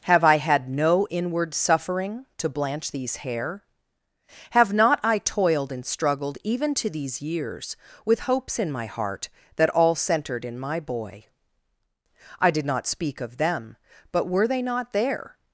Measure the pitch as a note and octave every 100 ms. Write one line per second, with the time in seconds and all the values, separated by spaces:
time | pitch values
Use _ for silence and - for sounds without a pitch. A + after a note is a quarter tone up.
0 | - F3 D#3+ D3+ D3+ C#3+ C3 C3+ D#3 F3+
1 | G#3 F3 F3 E3+ E3 - - E3 - F#3
2 | F#3+ A3+ C4+ - D#3 D3 C#3 D3 - C#3+
3 | B2 - C3+ A#2 C3+ G3 _ _ _ _
4 | _ _ _ - - A#3+ G#3+ G#3 A3+ C4+
5 | A3 G#3+ - - F#3 D3+ C#3 C3 B2 -
6 | D3+ C#3 C#3+ C#3 G#3 A#3 D4+ C#4 G#3+ D#3
7 | C#3 - D3 E3 B2 F2 - - - -
8 | - A3+ - C4 C4 - F3 C3 A2 -
9 | G#2 G2 - _ _ - D#3+ E3 E3 E3
10 | - D#3+ D3 A#2+ A#2+ A#2+ C3+ E3 D3 A#2+
11 | G#2 G2 _ _ _ _ _ _ _ _
12 | _ _ - - F3+ D#3 C#3+ B2+ - -
13 | D#3 - A#2+ A#2+ D#3+ D#3 A2+ A2+ _ -
14 | _ F3 E3+ F#3 A3+ C4 B3 B3 A#3+ G3+
15 | B3+ A#3 - _ _